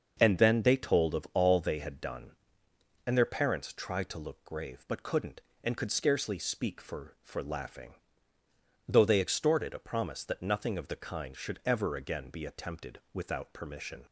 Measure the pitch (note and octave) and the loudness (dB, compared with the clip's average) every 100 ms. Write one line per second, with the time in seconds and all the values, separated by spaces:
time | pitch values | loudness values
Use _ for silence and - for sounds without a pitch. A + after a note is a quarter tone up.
0 | _ - A2+ F2+ A2 A2+ A2+ C3 - F2+ | _ 4 4 8 6 6 4 2 4 4
1 | E2 D#2 - F2+ F2+ F2+ E2+ D2+ D2 C#2 | 4 0 -2 4 6 6 2 -4 -6 -8
2 | C#2 B1 A1+ _ _ _ _ _ _ _ | -8 -8 -14 _ _ _ _ _ _ _
3 | - B2+ A#2+ - C#3+ E2 - - - F#2+ | 0 2 2 2 0 0 -6 -12 -6 -4
4 | F#2+ E2+ D#2 - - D#2 D2+ - - A2+ | -4 -6 -8 -10 -8 -6 -6 -10 -8 -8
5 | - D#3 - - _ _ A#2+ A#2+ A2 - | -2 -4 -4 -14 _ _ -4 -4 -4 0
6 | D3+ C3+ - F#2+ - - A2+ - - D#2 | 0 0 -2 -6 -6 -4 -4 -6 -10 -10
7 | C2+ _ - F2 C#2+ D2+ C2 C2+ A#1+ - | -10 _ -8 -6 -4 -6 -6 -12 -18 -20
8 | _ _ _ _ _ _ _ _ - A#2 | _ _ _ _ _ _ _ _ 4 6
9 | G#2 G2+ F#2 - D3+ D#3+ C#2 - - A2+ | 8 4 2 0 2 2 -2 -8 -4 -2
10 | F#2 - - - F#2 G#2 A#2+ F#2 D2 D#2 | -2 -6 -8 -6 -2 -2 -2 -4 -6 -8
11 | - E2 C2+ C2+ - F#2+ - A#2+ F#2+ C#2+ | -6 -8 -8 -8 -8 -4 -2 0 0 -4
12 | C#2 D#2+ C2 D#2+ C#2+ - F2+ D#2+ B1+ A#1 | -6 -8 -6 -8 -8 -8 -10 -8 -12 -16
13 | _ F#2+ - C#2 C#2+ - D#2 C#2+ - B1 | _ -10 -6 -6 -6 -12 -12 -10 -12 -14
14 | B1+ | -16